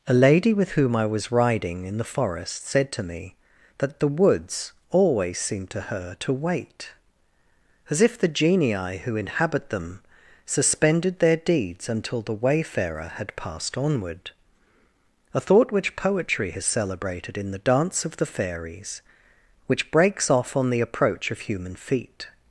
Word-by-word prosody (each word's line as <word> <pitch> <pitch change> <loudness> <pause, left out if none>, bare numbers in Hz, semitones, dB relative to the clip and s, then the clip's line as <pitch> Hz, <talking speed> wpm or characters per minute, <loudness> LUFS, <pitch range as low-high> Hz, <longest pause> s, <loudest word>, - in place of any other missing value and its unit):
A 130 - +2
lady 150 - +7
with 195 -4 +1
whom 130 -6 +2
I 110 -1 +2
was 110 0 -3
riding 110 -7 +1
in 100 +3 -7
the 115 - -6
forest 95 -10 -4
said 140 0 +1
to - - -4
me 90 +1 -11 0.4
that 140 +1 -4
the 150 - +3
woods 140 - +1 0.2
always 170 - +3
seemed 95 -3 -4
to - - -6
her 90 0 -8
to 135 - -1
wait, 165 +5 -5 1.0
as 150 - +1
if 235 +1 +5
the 205 -6 +2
genii 145 - +1
who 120 +2 -6
inhabit 140 - -1
them 90 -3 -7 0.4
suspended 170 +4 +3
their 165 -1 +5
deeds 150 - -1
until 115 0 -4
the 115 - -5
wayfarer 105 - -1
had - - -9
passed - - -7
onward; 125 - -3 1.0
a - - +1
thought 225 +6 +6
which 200 -3 0
poetry 190 -3 -1
has - - -8
celebrated 95 -4 -3
in 100 -1 -6
the 95 0 -10
dance 135 +10 +3
of 165 -1 -8
the 160 - 0
fairies, 85 - -7 0.6
which 130 - 0
breaks 185 +5 +4
off 125 +2 +2
on 130 -2 +1
the 120 -1 +1
approach 115 0 0
of - - -7
human 90 -1 -7
feet. 120 +3 -5
125 Hz, 155 wpm, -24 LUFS, -, 1.0 s, lady